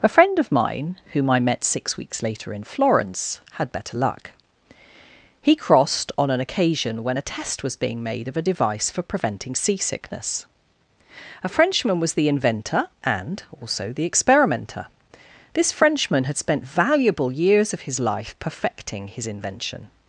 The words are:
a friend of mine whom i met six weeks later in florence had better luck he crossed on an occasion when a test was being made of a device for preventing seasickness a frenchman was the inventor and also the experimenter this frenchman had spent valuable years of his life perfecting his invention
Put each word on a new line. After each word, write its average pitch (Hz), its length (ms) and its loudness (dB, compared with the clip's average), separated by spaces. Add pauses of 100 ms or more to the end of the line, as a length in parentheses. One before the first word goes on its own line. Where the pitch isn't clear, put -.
a 220 60 4
friend 370 300 6
of 262 120 0
mine 127 440 0 (180)
whom 139 160 2
i 127 100 6
met 123 240 0
six - 320 -4
weeks - 280 -8
later 110 280 -6
in 104 120 -8
florence 127 760 0 (200)
had 147 120 -2
better - 240 -8
luck 120 360 -2 (1080)
he 311 160 4
crossed - 640 2
on 139 140 2
an 127 80 0
occasion 131 640 0
when 127 160 -2
a 190 40 -2
test - 440 -8
was 131 140 -4
being 117 260 -4
made 113 240 -4
of 131 100 -6
a 165 60 -2
device 131 500 0
for - 100 -4
preventing 127 540 -4
seasickness - 920 -4 (1000)
a 185 40 -2
frenchman 254 520 2
was 165 120 0
the 151 140 2
inventor 135 600 0 (160)
and 117 380 -2 (180)
also 113 340 -6
the 151 80 -2
experimenter 170 840 2 (680)
this - 180 2
frenchman 277 540 2
had 139 120 -4
spent 143 300 -2
valuable 185 640 2
years 196 420 2
of 175 80 -8
his 131 160 -8
life 113 440 -2
perfecting - 680 -6
his 110 200 -10
invention 101 600 -8 (220)